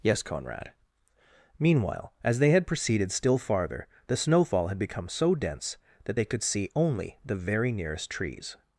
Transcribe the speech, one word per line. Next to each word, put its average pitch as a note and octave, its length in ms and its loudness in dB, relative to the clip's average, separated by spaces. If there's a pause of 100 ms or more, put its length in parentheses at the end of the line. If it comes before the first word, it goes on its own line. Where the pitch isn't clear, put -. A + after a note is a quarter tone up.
"Yes, G#2 220 2
Conrad." B1+ 480 -8 (880)
Meanwhile, C3+ 540 2 (100)
as A#2+ 160 2
they C#3+ 100 6
had F3 160 6
proceeded G#2+ 460 0
still B2+ 260 2
farther, F#2+ 500 -2 (200)
the B2 100 0
snowfall D3+ 500 2
had G2 120 -4
become F#2+ 300 -4
so F3 260 2
dense E2+ 420 -6 (280)
that G2+ 120 -2
they A2 100 0
could A#2+ 160 -4
see G2+ 320 -2
only D3 520 -2
the A2 100 -4
very G#2+ 360 0
nearest D#2+ 380 -6
trees. - 460 -8 (220)